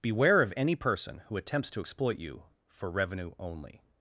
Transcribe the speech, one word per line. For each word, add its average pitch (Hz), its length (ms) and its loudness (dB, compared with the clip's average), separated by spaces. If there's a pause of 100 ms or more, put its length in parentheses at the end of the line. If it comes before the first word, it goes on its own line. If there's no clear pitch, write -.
Beware 135 400 6
of 104 140 2
any 151 220 2
person - 480 -2
who 110 100 -8
attempts 139 360 -2
to 107 100 -6
exploit 117 400 -2
you 76 240 -10 (240)
"for - 240 -8
revenue 90 480 -2
only." 80 420 -10 (200)